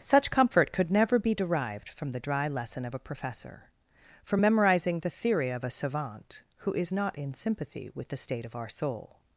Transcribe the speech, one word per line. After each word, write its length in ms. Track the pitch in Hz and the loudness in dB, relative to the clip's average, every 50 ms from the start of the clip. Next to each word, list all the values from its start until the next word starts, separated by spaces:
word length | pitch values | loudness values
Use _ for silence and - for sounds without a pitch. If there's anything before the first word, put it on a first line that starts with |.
| - | 4
Such 280 | - - 277 - - | 6 6 6 6 4
comfort 420 | - 262 262 240 - 175 147 - - | 4 4 4 6 6 4 4 4 2
could 180 | - 180 160 | -2 0 4
never 300 | 190 208 220 214 247 233 | 4 4 4 4 4 2
be 140 | 196 226 220 | 2 2 0
derived 560 | - - 170 170 151 127 113 104 104 - - | 0 0 0 0 0 0 -4 -6 -8 -10 -14
from 220 | - - 151 143 | -12 -8 -6 -6
the 100 | 123 123 | -6 -4
dry 260 | - 143 143 139 143 | -4 -2 -2 0 -2
lesson 380 | 151 143 127 120 - - 135 123 | -2 -2 -4 -6 -4 -6 -6 -6
of 80 | 120 120 | -6 -6
a 60 | 135 | -8
professor, 720 | _ - 151 - - 131 - - - - - - - _ _ _ _ _ _ _ _ - - _ _ | _ -10 -10 -8 -6 -8 -6 -6 -8 -10 -12 -18 -20 _ _ _ _ _ _ _ _ -20 -20 _ _
from 180 | - 202 196 | -2 2 4
memorizing 600 | 202 214 220 220 208 196 185 175 - 180 170 165 | 4 6 6 6 6 6 4 4 2 0 -2 0
the 100 | - 175 | -4 -4
theory 400 | - - - 240 220 165 131 127 | -6 -2 0 0 2 2 0 0
of 140 | 123 123 123 | -2 -4 -4
a 80 | 127 | -6
savant 720 | - - - 139 131 151 147 120 104 107 - _ - - _ _ _ | -4 -4 -4 -4 -4 -4 -6 -6 -10 -14 -14 _ -14 -14 _ _ _
who 140 | _ - 196 | _ -4 -2
is 200 | - - 175 - | -2 -2 -2 -2
not 260 | 190 196 202 196 - | -2 -2 -2 -4 -4
in 160 | - 143 139 131 | -6 -8 -8 -6
sympathy 560 | - - 220 220 - 147 - - 107 98 101 _ | -4 -2 -2 -2 -2 -4 -10 -10 -12 -12 -10 _
with 140 | 135 135 _ | -10 -8 _
the 60 | 143 | -4
state 300 | 131 - - 131 117 117 | -6 -2 -4 -4 -6 -6
of 80 | 117 - | -8 -10
our 140 | 120 117 | -10 -8
soul. 500 | 110 - - 160 143 120 104 85 - - _ _ _ _ | -6 -6 -4 -4 -4 -4 -6 -10 -14 -20 _ _ _ _